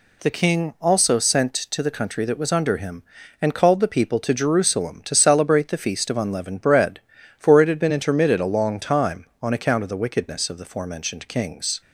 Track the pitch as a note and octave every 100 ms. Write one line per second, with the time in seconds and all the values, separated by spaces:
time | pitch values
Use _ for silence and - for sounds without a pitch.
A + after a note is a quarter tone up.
0 | _ _ D#3 - F3 E3+ E3 - E3+ F#3
1 | - A#2+ - C#3+ B2+ - - - D3 -
2 | G#2 - A2+ B2 D3+ E3+ D3 F#2 F#2+ F2
3 | _ - - _ D#3 - F3 F#3 G#3 -
4 | A2+ A#2 - B2+ C#3+ E3+ F#3 - E2+ -
5 | - C#3+ D3+ D3 D3+ D3+ D3 E3 - G2
6 | - A#2+ G#2 F#2+ F2+ F#2 C#3+ C#3+ G#2+ -
7 | _ - - _ - D3+ D#3 D#3 E3 D3+
8 | C#3 C#3+ D#3+ G2+ F2+ G#2+ G#2+ G#2 - D3
9 | A2+ E2+ - _ A#2+ A#2 - A#2 G2 G2
10 | A#2 - F2 D#2+ - F2 F2+ - F2+ E2
11 | - E2+ - B2+ F#2 - - - _